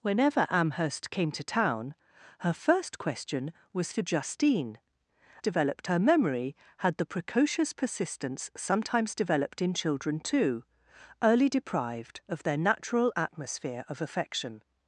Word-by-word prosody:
Whenever 240 +7 +4
Amherst 165 -3 +1
came 170 -5 0
to 145 - -6
town, 140 - 0 0.4
her 175 -1 +1
first 325 - +2
question 140 +2 -4 0.2
was 180 -3 -2
for 225 - -1
Justine; 170 - +1 0.6
developed 155 -1 0
her 175 -1 +1
memory 160 - +4 0.2
had 185 -4 +1
the 170 - 0
precocious 275 - +1
persistence 175 - -4
sometimes 220 +3 0
developed 165 -7 0
in 180 0 +1
children 155 -2 -1
too 140 - +1 0.6
early 235 +5 +7
deprived 140 - -3
of 170 -3 -6
their 155 -3 0
natural 235 +7 +2
atmosphere 150 -6 -4
of 150 +1 -9
affection. 130 -6 -4
170 Hz, 125 wpm, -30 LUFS, 145-225 Hz, 0.6 s, early